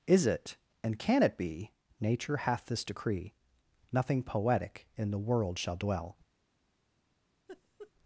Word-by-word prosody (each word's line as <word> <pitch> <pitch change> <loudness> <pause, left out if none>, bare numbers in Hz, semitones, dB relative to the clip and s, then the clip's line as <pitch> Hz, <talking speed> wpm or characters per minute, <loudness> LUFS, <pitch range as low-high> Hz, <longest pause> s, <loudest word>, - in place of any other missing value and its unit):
Is 185 0 +8
it, - - 0 0.3
and 110 -1 -2
can 250 - +5
it - - +5
be, 90 +3 -6 0.3
Nature 120 +6 0
hath 125 -3 -1
this 115 -3 -2
decree, 100 -2 -4 0.6
Nothing 130 +1 +2
poetic 105 -4 0
in 105 -2 -2
the 100 - -2
world 105 -5 +1
shall 85 -1 -2
dwell? 95 -2 -3
110 Hz, 125 wpm, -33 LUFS, 100-125 Hz, 0.6 s, Is